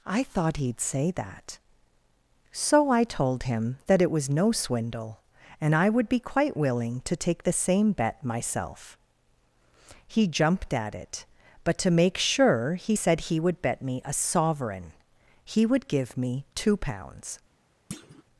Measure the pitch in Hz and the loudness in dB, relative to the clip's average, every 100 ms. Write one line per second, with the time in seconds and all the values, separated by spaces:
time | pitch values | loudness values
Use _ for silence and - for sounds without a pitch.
0 | - 202 269 202 160 156 131 - - 135 | -2 -2 0 0 0 0 -4 -2 -4 0
1 | 156 180 98 - - - _ _ _ _ | -2 -2 -8 -12 -18 -20 _ _ _ _
2 | _ _ _ _ _ - - 294 285 233 | _ _ _ _ _ -6 4 4 6 2
3 | 233 - 131 127 131 113 113 131 - 190 | 2 2 0 0 -2 -2 -2 -6 2 4
4 | 170 156 135 143 208 226 - 120 113 113 | 4 2 0 2 2 0 -2 -2 -2 -8
5 | 110 113 _ _ - - 151 156 196 233 | -10 -14 _ _ -20 -2 2 4 4 2
6 | 220 247 - 269 294 - 143 120 117 123 | 0 -2 0 0 0 0 0 0 -2 -6
7 | - - 175 170 - - - 185 214 190 | -6 -2 -2 -2 -2 -2 0 2 2 2
8 | 113 - 123 117 - 117 87 - - - | -2 -2 -6 -6 -4 -6 -6 -12 -20 -20
9 | _ _ _ _ _ _ _ _ - - | _ _ _ _ _ _ _ _ -20 -20
10 | - 226 208 - 156 185 - 127 107 92 | -4 0 0 2 2 2 -2 -4 -4 -10
11 | - - - _ - - - 165 190 170 | -14 -16 -16 _ -20 -6 -4 0 2 4
12 | 180 - - - 262 123 127 180 - 214 | 4 2 -2 4 4 4 0 -4 -2 0
13 | 185 165 - 160 170 175 131 - 131 127 | 2 0 0 0 0 0 -4 -4 -6 -6
14 | 131 - - 180 160 151 120 95 85 - | -6 -4 0 2 0 0 -6 -8 -12 -20
15 | _ _ _ _ - 220 220 269 - 143 | _ _ _ _ -4 0 2 2 0 -2
16 | 127 - 127 127 - - 214 208 143 98 | -2 -4 -4 -4 -8 -2 0 0 -2 -6
17 | 71 - - - _ _ _ _ _ - | -12 -16 -14 -16 _ _ _ _ _ -18
18 | - - _ | -18 -20 _